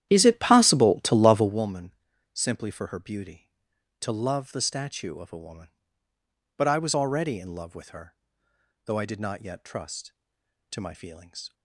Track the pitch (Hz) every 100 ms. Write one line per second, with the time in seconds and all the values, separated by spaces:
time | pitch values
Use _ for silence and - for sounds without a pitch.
0 | _ 202 240 233 - 240 226 135 110 -
1 | - 113 110 110 104 107 107 92 87 _
2 | _ _ _ - - 113 107 - 95 90
3 | - 104 90 85 _ _ _ _ _ _
4 | - 107 127 139 135 135 - 139 139 -
5 | 92 80 87 85 82 82 80 _ _ _
6 | _ _ _ _ _ - 143 151 160 147
7 | 139 143 165 104 90 85 85 85 - 82
8 | 82 _ _ _ _ _ _ _ - 107
9 | 104 104 104 101 101 87 - 107 78 -
10 | - _ _ _ _ _ _ - 92 85
11 | 90 80 87 - - _